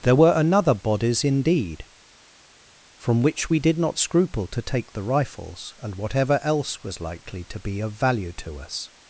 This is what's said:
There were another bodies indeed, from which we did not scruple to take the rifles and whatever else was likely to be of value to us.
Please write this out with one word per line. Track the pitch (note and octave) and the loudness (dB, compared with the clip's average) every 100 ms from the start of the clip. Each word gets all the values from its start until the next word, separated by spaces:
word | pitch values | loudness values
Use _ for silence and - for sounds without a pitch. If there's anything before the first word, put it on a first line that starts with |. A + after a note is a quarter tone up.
There | B2 | 4
were | C3 D#3+ | 6 6
another | E3+ D#3+ G3 E3+ | 6 4 4 4
bodies | G#2+ A2 G#2 A#2+ A#2 | 0 0 0 0 0
indeed, | C#3+ C#3 C#3 E3+ F#2 D#2 - - - - - _ - - - - _ | 0 2 2 0 -2 -8 -14 -20 -20 -20 -20 _ -20 -20 -20 -20 _
from | - - A#2 | -6 0 2
which | C3+ - - | 2 0 0
we | D#3+ | 2
did | D#3 D#3+ | 2 2
not | E3 - | -2 -2
scruple | - E3+ F#3 A#2 F#2 | 2 2 2 -2 -4
to | - | -6
take | - B2+ - | -2 -4 -4
the | - | -8
rifles | G2+ C3+ C3+ - E2+ F2+ - - | 0 0 0 -6 -14 -12 -16 -12
and | G#2+ | -10
whatever | F#2+ G#2+ C3+ C3 C#3+ | -6 -2 0 2 2
else | D3+ D#3 C3+ - | 2 -2 -2 -8
was | G2+ - | -10 -8
likely | E2 E2+ - F#2+ | -8 -8 -10 -12
to | E2+ G2+ | -10 -8
be | G#2 G2 | -6 -4
of | G#2+ | -6
value | G#2 C3 A#2+ F2+ | 0 0 0 -4
to | - - C#2+ | -8 -12 -12
us. | C#2 - - - | -12 -12 -12 -18